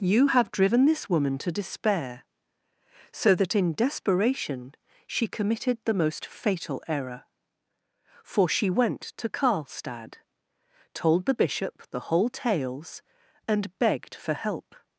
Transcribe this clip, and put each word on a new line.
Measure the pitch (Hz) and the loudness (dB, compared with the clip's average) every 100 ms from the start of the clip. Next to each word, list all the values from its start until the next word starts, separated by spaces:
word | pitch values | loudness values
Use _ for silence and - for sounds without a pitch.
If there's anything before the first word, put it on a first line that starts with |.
You | 180 214 277 | 4 4 4
have | 262 233 | 4 2
driven | - 190 240 277 | 2 4 6 4
this | 311 - | 2 0
woman | 170 139 135 | 0 2 -2
to | 185 | -4
despair, | 165 185 - 220 190 131 123 _ _ _ _ _ _ _ - - | -4 -6 -2 0 0 -2 -10 _ _ _ _ _ _ _ -20 -18
so | - 220 185 | 0 2 4
that | 185 | 2
in | 208 180 | 2 2
desperation | 156 262 - - 185 220 269 - 131 123 - _ _ - | 2 0 0 0 2 2 0 -4 -6 -8 -16 _ _ -10
she | - 214 | -4 -4
committed | - 202 220 - 240 | 0 -2 0 -2 -2
the | - | 0
most | 202 156 - - | 0 0 -2 -14
fatal | - 214 185 - 135 - | -4 -2 -2 -4 -8 -4
error. | 147 131 123 _ _ _ _ _ _ _ _ _ - | -4 -4 -10 _ _ _ _ _ _ _ _ _ -20
For | - - 180 | -4 2 2
she | - 196 | 2 0
went | 190 233 151 - - | 2 2 0 -10 -8
to | 220 | -6
Karlstad, | - 269 185 139 - - 120 113 - _ _ _ _ _ _ _ | 0 0 0 -4 -10 -10 -10 -12 -18 _ _ _ _ _ _ _
told | - 165 175 180 | -2 2 2 2
the | |
Bishop | 262 175 - - _ - | 0 0 0 -6 _ -10
the | 127 - | -10 0
whole | 170 233 | 0 0
tales, | - 247 175 131 131 165 - _ _ _ _ - | -2 -2 0 -2 -6 -12 -18 _ _ _ _ -2
and | 208 196 _ | -2 -2 _
begged | 233 135 - - | 0 0 -6 -10
for | - | -6
help. | 147 220 180 _ - _ | -4 -2 -6 _ -20 _